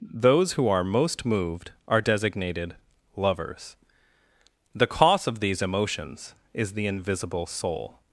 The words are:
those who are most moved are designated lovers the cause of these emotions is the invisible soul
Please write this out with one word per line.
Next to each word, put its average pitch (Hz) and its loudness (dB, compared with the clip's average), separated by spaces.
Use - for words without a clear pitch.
those 135 4
who 131 2
are 92 4
most 117 0
moved 90 -2
are 113 4
designated 95 -2
lovers 95 -2
the 117 4
cause 180 2
of 117 -4
these 98 0
emotions 95 -4
is 104 -4
the 104 -4
invisible 92 -4
soul - -6